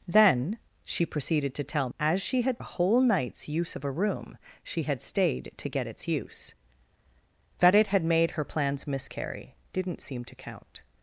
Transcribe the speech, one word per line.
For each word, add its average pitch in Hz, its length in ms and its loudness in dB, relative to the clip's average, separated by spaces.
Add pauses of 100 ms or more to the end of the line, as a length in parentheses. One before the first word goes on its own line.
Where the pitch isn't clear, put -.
Then, 175 500 4 (260)
she - 220 0
proceeded 143 500 0
to 143 80 -2
tell 139 360 0
as 165 220 2
she 254 200 0
had 240 180 -2
a - 40 -12
whole 202 400 2
night's 185 460 0
use 160 260 -2
of 135 100 -6
a 139 60 -2
room, 156 480 -4 (240)
she - 220 -4
had 135 180 -2
stayed 135 560 0
to 143 120 -6
get 123 180 -2
its - 200 -8
use. - 460 -4 (1040)
That 185 140 6
it 208 140 4
had 180 160 2
made 165 280 2
her 151 120 -4
plans 143 420 -2
miscarry 127 720 -4 (160)
didn't 185 300 -4
seem 123 240 -4
to - 100 -10
count. - 460 -14 (200)